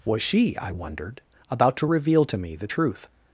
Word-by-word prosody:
Was 110 0 -1
she, 220 +2 +2
I 95 - -7
wondered, 85 -4 -11 0.3
about 125 +2 +3
to 150 - 0
reveal 160 0 +3
to 140 - -5
me 85 -3 -8
the 95 +7 -10
truth? 135 +7 -3
125 Hz, 200 wpm, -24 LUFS, -, 0.3 s, about